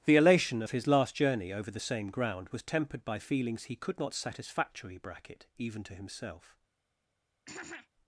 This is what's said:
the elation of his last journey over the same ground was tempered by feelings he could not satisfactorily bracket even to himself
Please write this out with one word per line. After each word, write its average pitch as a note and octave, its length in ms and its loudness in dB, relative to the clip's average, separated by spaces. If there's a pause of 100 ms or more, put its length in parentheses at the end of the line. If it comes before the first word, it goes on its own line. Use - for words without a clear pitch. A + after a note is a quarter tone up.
the D3+ 100 8
elation D3+ 480 8
of A2 100 -6
his B2 160 -2
last C#3 260 4
journey A#2 400 0
over G#2 200 -6
the A2 80 -6
same G#2+ 300 -4
ground G2 400 -4
was B2 120 -8
tempered D3 420 -2
by A2 140 -4
feelings A#2+ 460 -2
he A#2+ 120 -8
could - 240 -6
not C#3 140 -2
satisfactorily - 880 -6
bracket - 480 -16 (100)
even A2 280 -6
to G2 100 -14
himself F#2+ 640 -12 (1500)